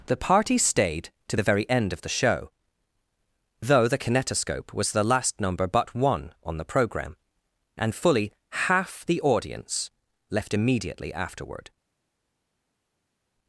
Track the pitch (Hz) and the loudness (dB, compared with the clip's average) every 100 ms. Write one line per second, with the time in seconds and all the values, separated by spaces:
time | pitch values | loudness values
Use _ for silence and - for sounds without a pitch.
0 | - 131 - 190 220 247 - - 92 78 | -2 -4 4 4 4 2 2 2 2 0
1 | - _ - - 104 104 107 127 101 - | -10 _ -4 0 2 2 2 2 2 -2
2 | - - 123 80 - _ _ _ _ _ | -6 0 2 0 -4 _ _ _ _ _
3 | _ _ _ _ _ _ 117 139 117 135 | _ _ _ _ _ _ 2 4 4 2
4 | - 127 - - - 69 - 104 101 107 | 0 0 0 -4 -4 -6 -6 -4 0 0
5 | 107 127 - - 95 90 92 117 - 120 | 2 2 0 -2 -4 0 0 0 0 0
6 | 135 95 73 _ 80 80 76 139 117 - | 0 0 -6 _ -8 -8 -2 0 0 -2
7 | 69 - _ _ _ _ _ - 110 - | -8 -14 _ _ _ _ _ -4 -2 2
8 | 180 123 104 _ _ - - 185 180 - | 2 2 0 _ _ -6 0 0 0 -10
9 | - 170 147 107 73 55 - - - _ | -2 0 2 2 -2 -12 -8 -8 -8 _
10 | _ _ _ 101 - 104 117 123 82 - | _ _ _ -6 -2 0 2 0 -2 -8
11 | 78 85 90 - - - - _ _ _ | -10 -8 -8 -10 -12 -14 -16 _ _ _
12 | _ _ _ _ _ _ _ _ _ _ | _ _ _ _ _ _ _ _ _ _
13 | _ _ _ _ | _ _ _ _